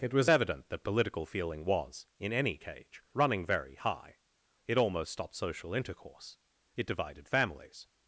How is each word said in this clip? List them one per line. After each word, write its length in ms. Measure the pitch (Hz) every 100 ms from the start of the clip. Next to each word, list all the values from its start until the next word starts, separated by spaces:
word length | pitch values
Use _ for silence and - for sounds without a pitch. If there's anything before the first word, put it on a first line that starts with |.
It 140 | 120
was 160 | 135 131
evident 400 | 156 101 71 -
that 160 | 82
political 400 | - 107 104 82
feeling 400 | 80 98 85 78
was, 420 | 85 92 64 - - _
in 100 | 101
any 240 | 120 139
cage, 480 | 76 - 69 - - _
running 320 | 127 143 104
very 300 | 87 90 67
high; 400 | 67 117 82 - - _ _ _ _
it 120 | - 117
almost 340 | 110 87 78
stopped 240 | - 85
social 400 | - 92 78 85
intercourse, 640 | 110 127 87 - - - - _ _ _ -
it 100 | -
divided 400 | 101 78 73 71
families. 600 | 135 117 71 - - - _